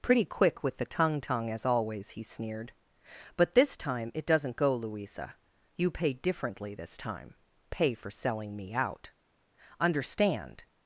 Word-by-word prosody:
"Pretty 250 -4 +5
quick 180 -6 +2
with 130 -2 -1
the - - -2
tongue 155 -3 +1
tongue 115 -3 -2
as 110 +2 -1
always," 110 -5 0
he 110 - -9
sneered. 110 0 -4 0.6
"But 175 - +4
this 265 +3 +7
time 120 -6 -3
it 155 -1 -5
doesn't 150 -7 +3
go, 140 -1 +3
Louisa. 105 -4 -6 0.4
You 180 0 +1
pay 155 -3 0
differently 120 - -4
this - - -4
time - - -8 0.3
pay - - +2
for 105 -3 -11
selling 110 -3 -2
me 100 +1 -10
out. 130 +2 -2 0.7
Understand!" 170 - +2
125 Hz, 155 wpm, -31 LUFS, 110-160 Hz, 0.7 s, this